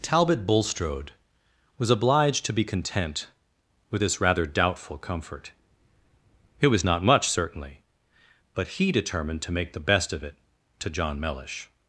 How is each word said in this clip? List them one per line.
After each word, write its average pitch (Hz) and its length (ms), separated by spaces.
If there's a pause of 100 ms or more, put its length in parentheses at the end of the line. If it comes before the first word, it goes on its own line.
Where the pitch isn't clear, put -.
Talbot 160 460
Bulstrode 85 640 (640)
was 117 140
obliged 131 540
to 117 80
be 107 100
content 87 640 (640)
with 110 100
this 101 220
rather 90 240
doubtful 90 520
comfort. - 540 (1080)
It 147 60
was 101 180
not 85 180
much, 123 240
certainly, 73 540 (720)
but - 260
he 190 120
determined 82 500
to 90 100
make 87 220
the 90 60
best 92 340
of 78 100
it 73 120 (440)
to - 100
John 78 300
Mellish. 73 500 (180)